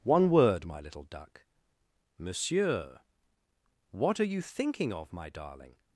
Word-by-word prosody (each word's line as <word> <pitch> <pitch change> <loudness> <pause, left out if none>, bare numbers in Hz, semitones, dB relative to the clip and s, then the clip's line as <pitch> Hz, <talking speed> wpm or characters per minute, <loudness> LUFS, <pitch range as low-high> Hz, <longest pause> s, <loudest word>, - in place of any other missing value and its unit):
"One 170 +8 +5
word, 105 - +5
my 75 -3 -12
little 75 0 -16
duck?" - - -19 0.7
"Monsieur!" 90 - -2 0.9
"What 165 - -1
are 210 -2 0
you 195 -1 -4
thinking 255 - -4
of, 80 -5 -11
my 85 -3 -12
darling?" 70 -4 -16
90 Hz, 130 wpm, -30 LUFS, -, 0.9 s, One